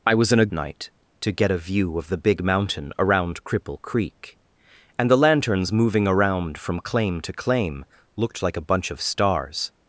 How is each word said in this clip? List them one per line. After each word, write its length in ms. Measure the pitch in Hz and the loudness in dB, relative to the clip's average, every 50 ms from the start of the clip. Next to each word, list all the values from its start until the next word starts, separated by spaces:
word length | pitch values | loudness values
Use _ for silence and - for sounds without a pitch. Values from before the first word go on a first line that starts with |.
| _ | _
I 120 | 113 113 | 4 4
was 160 | 113 117 101 | 4 4 4
in 80 | 123 113 | 4 4
a 80 | 110 101 | 4 2
night 400 | 87 80 73 76 - _ - - _ _ _ _ _ _ | 0 -6 -6 -8 -10 _ -18 -18 _ _ _ _ _ _
to 120 | - 110 | -6 -4
get 180 | 92 - 107 95 | 0 0 0 0
a 80 | 95 87 | 0 -2
view 400 | 80 92 98 101 95 87 80 85 | -2 -2 0 0 0 0 -2 -6
of 80 | 80 | -4
the 100 | - 95 | -4 -6
Big 280 | 82 - 107 98 - 90 | 0 2 2 2 2 0
Mountain 480 | 90 92 95 101 101 - - 71 69 - | 0 0 0 0 -2 -6 -8 -10 -10 -4
around 460 | - 98 95 98 95 87 87 85 - | -2 2 2 2 2 2 -2 -6 -8
Cripple 400 | _ - - 101 _ - 71 - | _ -4 -6 -4 _ -8 -12 -12
Creek, 560 | - - - 120 98 76 _ _ - - _ _ _ _ _ _ _ _ - - _ _ _ - | -10 -4 -2 -2 -2 -2 _ _ -20 -20 _ _ _ _ _ _ _ _ -20 -20 _ _ _ -4
and 100 | 123 120 | 2 4
the 80 | 127 131 | 4 6
lanterns 540 | 147 156 156 147 135 117 101 95 92 90 | 6 4 4 4 2 0 0 0 0 0
moving 340 | 107 110 117 113 98 107 101 | 2 2 2 4 4 2 2
around 500 | 98 95 95 101 98 95 90 87 80 73 | 4 4 4 2 2 2 0 -2 -4 -6
from 220 | - - - 90 87 | -8 -6 -6 -6 -6
claim 420 | - - - 117 110 98 87 82 | -6 -2 -2 0 0 0 -2 -4
to 100 | - - | -8 -10
claim 520 | - - - 123 127 127 101 82 71 69 71 _ _ _ _ _ _ | -12 -6 -2 -2 0 0 0 -2 -6 -8 -14 _ _ _ _ _ _
looked 240 | - 113 113 - - | -4 -4 -4 -4 -4
like 160 | 98 90 - | -4 -4 -4
a 40 | 87 | -4
bunch 320 | 80 - 95 92 - - | 0 0 0 0 0 -4
of 80 | 87 - | -8 -6
stars. 720 | - - - - 104 98 92 76 67 67 73 - - - _ _ _ | -6 -6 -2 0 0 2 2 0 -4 -6 -8 -10 -10 -10 _ _ _